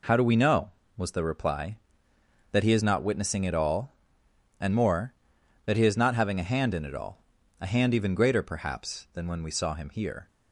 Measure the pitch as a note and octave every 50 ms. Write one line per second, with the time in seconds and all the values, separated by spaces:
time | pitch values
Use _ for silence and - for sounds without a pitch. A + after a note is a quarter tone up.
0 | - - A#2+ A#2+ B2 A#2+ A#2 A2+ B2+ D3+ D3+ F2+ - - _ _ _ _ _ -
1 | F2+ F2 - F#2 E2 D#2+ D#2 - - D#2+ D2 C#2+ D2 F#2 A2 - _ _ _ _
2 | _ _ _ _ _ _ _ _ _ _ - G#2 G2+ A2 A2+ A2 G#2+ G#2 G2+ E2+
3 | D#2+ G#2 G#2 - G2+ - - G2 F#2+ F#2 E2 D#2+ D#2 D2+ D#2 F#2+ C3 - _ _
4 | _ _ _ _ _ _ _ _ _ _ _ _ - G2 G2 A#2 A#2+ G#2 F2 E2
5 | G#2+ B2+ _ _ _ _ _ _ _ _ _ _ _ - G#2+ A2+ A2+ A2 G2+ A2+
6 | A#2+ B2+ B2 A#2 A2 G2+ G2 F#2 E2+ F2+ B2 C3 C3+ A#2+ F2+ E2 D2+ C#2 C#2 C2
7 | G#1 G1+ - _ _ _ _ _ _ _ _ _ E2+ F#2 G#2 B2 B2+ B2 A#2+ A2+
8 | G2+ G2 F#2 F2 A2+ C3 B2+ G#2 - - - D#2+ - D#2 C2 - - - - -
9 | - _ _ F2 E2+ F2 E2+ E2 D#2+ D#2+ - - F2 D#2+ D2+ E2+ D2+ C#2+ - A2
10 | G#2+ D#2+ - - - _ _ _ _ _